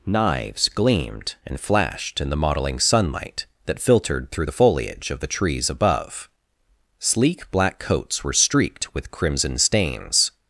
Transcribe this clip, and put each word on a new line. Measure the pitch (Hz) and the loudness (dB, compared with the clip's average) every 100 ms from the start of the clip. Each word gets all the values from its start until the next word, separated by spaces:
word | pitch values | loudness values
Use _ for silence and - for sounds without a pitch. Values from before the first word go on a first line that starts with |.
Knives | - 110 110 67 55 - - | 0 0 2 0 -6 -4 -4
gleamed | - 120 101 58 76 - - | 2 2 2 -2 -8 -12 -12
and | - 67 | -10 -10
flashed | - 104 71 - - - | 0 2 2 -4 -10 -6
in | 71 | -2
the | |
mottling | 73 76 69 69 65 | 0 0 0 -2 0
sunlight | - 117 90 65 - - - _ | 2 4 2 -2 -8 -12 -12 _
that | - - | -8 -2
filtered | - 117 - 67 64 | 4 4 4 -4 -4
through | - | -4
the | 78 | -4
foliage | - 123 73 55 - - | 4 4 4 -4 -8 -8
of | 67 | -8
the | 73 | -6
trees | - 92 65 - | -2 0 0 -4
above. | 69 104 67 - - - _ _ _ _ _ _ _ | 2 2 2 -4 -14 -16 _ _ _ _ _ _ _
Sleek | - - 139 180 - | -2 2 2 0 -2
black | 92 95 - | 0 0 -2
coats | - 78 - - | -2 -2 -2 -6
were | 71 | -2
streaked | 69 - 143 104 - - | 2 4 4 2 -4 -8
with | 69 - | -8 -8
crimson | - 85 69 71 64 | -4 -2 0 -2 0
stains. | - 110 82 57 50 - - _ | 2 2 0 -4 -2 0 0 _